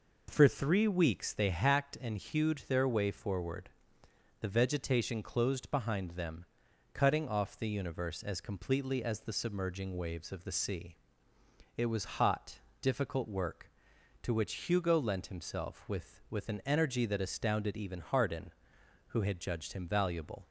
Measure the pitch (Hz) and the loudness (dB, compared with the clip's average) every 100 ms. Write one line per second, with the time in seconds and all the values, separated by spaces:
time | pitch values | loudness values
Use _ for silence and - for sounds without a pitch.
0 | _ _ - - 139 - 143 190 220 180 | _ _ -8 8 8 8 2 4 4 4
1 | 156 90 - - 101 85 131 143 - - | 4 4 -4 0 0 4 4 4 0 -8
2 | 123 107 - 151 156 147 - 131 131 113 | -6 -6 -2 0 0 -2 0 2 4 2
3 | 101 - 104 92 85 87 - _ _ _ | 2 0 -2 -2 -2 -6 -10 _ _ _
4 | - _ _ _ 104 107 131 143 - 123 | -20 _ _ _ -2 2 2 0 0 0
5 | - 113 - 120 123 135 - 139 110 101 | 0 -4 -2 0 2 0 -2 -2 0 -2
6 | 90 87 85 80 87 _ _ _ _ - | -2 -4 -6 -6 -14 _ _ _ _ 2
7 | 139 151 139 107 101 - 110 104 90 85 | 2 2 0 0 0 -2 -4 -2 -2 -2
8 | 87 - 104 95 - 98 - 135 131 131 | -4 -4 -6 -6 -6 -8 0 0 0 -2
9 | 117 107 - - 113 101 92 92 95 90 | -2 -4 -4 -4 -4 -2 -2 -2 -4 -2
10 | 85 82 - 90 95 - - 90 87 - | -2 -4 -8 -8 -6 -4 -4 -4 -8 -18
11 | _ _ _ _ _ _ - - 120 113 | _ _ _ _ _ _ -12 -2 0 0
12 | - - 113 - - - - _ 131 - | -4 2 2 2 -6 -20 -20 _ -2 0
13 | 139 135 - 95 87 - - _ _ - | -2 -2 -2 -2 -2 -4 -20 _ _ -20
14 | _ - - 113 104 - - 175 165 165 | _ -8 -2 0 0 -4 2 2 4 4
15 | 117 95 - 90 - 92 82 - - 95 | 4 0 -4 -8 -4 -4 -4 -8 -4 -4
16 | - - - 110 - 104 - 151 151 123 | -6 -20 -6 -6 -4 -6 0 2 2 2
17 | 113 101 95 - 110 107 104 101 98 90 | 0 0 0 0 0 2 0 -4 -6 -6
18 | - 135 104 82 82 _ - - - - | 0 2 2 0 -8 _ -20 -20 -20 -20
19 | _ 117 101 87 - 85 - 95 87 104 | _ 0 0 -2 -4 -4 -4 -8 0 0
20 | 95 85 76 - - | 2 -2 -6 -10 -12